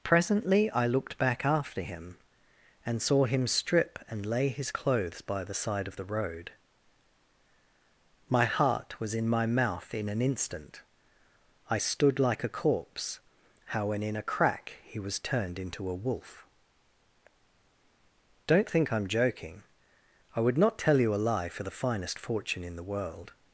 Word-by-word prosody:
Presently 195 +4 +4
I 120 0 +2
looked 130 +2 -1
back 130 0 +1
after 145 -8 +1
him, 90 0 -11 0.7
and 115 -1 -2
saw 140 -1 +5
him 130 0 +1
strip 170 +8 +3
and 105 -3 -7
lay 120 +5 +1
his 140 0 -3
clothes 105 - -1
by 100 -2 -5
the 100 - -10
side 100 -2 -2
of 100 - -11
the 95 - -8
road. 90 -5 -5 1.8
My - - +5
heart - - +1
was 110 0 -4
in 115 0 -1
my 115 0 +2
mouth 120 0 0
in 105 -1 -3
an 105 +3 -2
instant, 130 -1 -2 0.9
I - - +2
stood 140 -2 +4
like 125 -5 +2
a - - -1
corpse; - - -2 0.5
how 105 -2 -2
when, 105 0 -2
in 105 0 -3
a 105 - -5
crack, - - 0
he 110 - -10
was 100 -1 -2
turned 95 -8 -3
into 95 +1 -7
a 90 - -3
wolf. 115 +5 -6 2.0
Don't 180 +8 +5
think 160 -4 +2
I'm 110 -3 0
joking: 110 -6 -1 0.7
I 115 - 0
would 125 +3 +3
not 215 +5 +5
tell 150 -3 +5
you 110 -4 +3
a - - +1
lie 105 -4 0
for 100 - -8
the 95 - -7
finest 110 -9 -3
fortune 90 - -3
in 85 -1 -10
the 85 - -10
world. 100 -3 -7
115 Hz, 160 wpm, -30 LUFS, 100-130 Hz, 2.0 s, saw